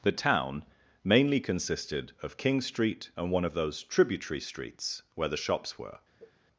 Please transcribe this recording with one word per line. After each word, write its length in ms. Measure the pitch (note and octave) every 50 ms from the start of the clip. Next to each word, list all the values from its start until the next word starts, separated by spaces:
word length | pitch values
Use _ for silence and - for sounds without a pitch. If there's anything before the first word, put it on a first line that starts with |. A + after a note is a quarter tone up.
| -
"The 80 | G2+
town" 540 | F#2+ - - D3 B2 D#2+ C2 C2+ C#2 D2+ - - _ _ _ _ _ _ _
mainly 360 | F#2+ G#2+ B2+ C#3 C#3+ C#3 C3
consisted 720 | - - F#2 F2 - - D#2+ D2 - - D#2 C#2 B1+ - - _ -
of 140 | D2 -
King 240 | - - C3 C3+ C3+
Street 500 | B2+ - - - A2 A2+ - - - - _
and 160 | - F2 F2+
one 140 | F2+ F2+ F2
of 100 | E2+ D2+
those 300 | E2 D#2 D2+ D2 - -
tributary 560 | _ - - F3 B2 G2+ D2 - - D#2+ C#2
streets 640 | - - - - C2 A#1 A#1 - - - - - _ _ _
where 160 | - D#2+ D2
the 80 | D2
shops 400 | - - - F2+ D2+ - - -
were. 220 | - B1 G1+ - - _ _ _ _ - - _ _ _ _ _